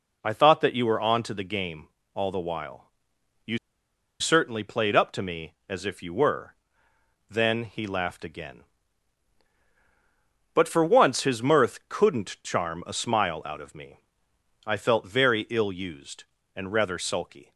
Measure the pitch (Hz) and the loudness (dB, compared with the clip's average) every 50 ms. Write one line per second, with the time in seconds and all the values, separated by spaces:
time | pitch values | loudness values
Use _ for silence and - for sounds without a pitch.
0 | _ _ _ _ - 110 110 - 147 151 156 - - 135 123 123 120 113 110 101 | _ _ _ _ -6 -6 2 6 8 8 8 6 2 0 0 0 0 0 0 0
1 | 107 110 113 117 113 - 113 101 98 90 104 101 92 87 80 78 76 _ _ _ | 2 2 2 2 0 -4 -8 -8 -8 -6 -6 -6 -6 -6 -8 -12 -16 _ _ _
2 | _ _ _ 104 98 95 92 95 85 85 85 80 73 67 64 - _ _ _ _ | _ _ _ -4 -4 -2 -2 -4 -4 -4 -6 -6 -8 -10 -12 -16 _ _ _ _
3 | _ _ _ _ _ _ _ _ _ - 110 117 _ _ _ _ _ _ _ _ | _ _ _ _ _ _ _ _ _ -8 -8 -8 _ _ _ _ _ _ _ _
4 | _ _ _ _ - - 160 165 - 127 113 107 101 - - 120 110 104 104 156 | _ _ _ _ 0 2 2 2 2 0 -6 -8 -8 -4 -2 -2 0 2 4 2
5 | 208 - - - 101 92 85 82 80 78 _ _ _ - 98 90 85 101 87 - | 2 2 -4 -8 -6 -6 -6 -8 -10 -14 _ _ _ -10 -10 -6 -6 -8 -8 -8
6 | 95 85 85 107 147 131 80 64 - - _ _ _ _ _ _ _ _ _ _ | -12 -8 -2 0 0 0 0 -2 -10 -16 _ _ _ _ _ _ _ _ _ _
7 | _ _ _ _ _ _ 98 113 113 113 113 113 117 104 - - 110 98 95 92 | _ _ _ _ _ _ -2 0 0 0 0 -2 -6 -10 -10 -10 -8 -6 -4 -4
8 | 90 87 - - - 85 76 - 80 69 64 57 - _ _ _ _ _ _ _ | -4 -4 -6 -10 -16 -14 -12 -14 -14 -14 -16 -20 -20 _ _ _ _ _ _ _
9 | _ _ _ _ _ _ _ _ _ _ _ _ _ _ _ _ _ _ _ _ | _ _ _ _ _ _ _ _ _ _ _ _ _ _ _ _ _ _ _ _
10 | _ _ _ _ _ _ _ _ _ _ _ 156 165 - - 165 160 160 220 262 | _ _ _ _ _ _ _ _ _ _ _ 2 2 4 4 2 4 6 6 6
11 | 214 143 120 - - 139 127 110 117 139 160 147 120 107 - - _ _ - - | 6 6 2 0 -2 -2 -2 0 2 4 4 4 4 2 0 -14 _ _ 0 2
12 | 202 220 160 117 92 - - _ _ - - 101 87 82 82 85 - - 98 - | 2 2 2 0 -6 -6 -12 _ _ -4 -4 -2 -2 -4 -8 -10 -10 -8 -8 -6
13 | - 120 117 107 101 87 80 80 - 76 76 73 73 71 _ 76 71 67 73 _ | -2 0 2 2 2 0 -2 -6 -8 -10 -10 -10 -14 -18 _ -18 -18 -18 -20 _
14 | _ _ _ _ _ _ _ _ _ _ _ _ _ 107 107 98 - 127 117 110 | _ _ _ _ _ _ _ _ _ _ _ _ _ -4 -4 -2 2 2 2 2
15 | - 104 92 131 135 131 117 107 104 _ 120 113 107 101 95 87 95 90 76 71 | 0 -2 0 2 4 4 2 0 -2 _ -2 -2 0 -2 -2 -8 -8 -10 -10 -12
16 | 69 - - - - _ _ _ _ _ _ 98 95 95 104 110 107 92 90 85 | -16 -18 -20 -20 -20 _ _ _ _ _ _ -10 -8 -2 0 0 0 0 -2 -6
17 | - - - 90 82 _ - 73 67 _ _ | -6 -4 -4 -6 -6 _ -16 -20 -20 _ _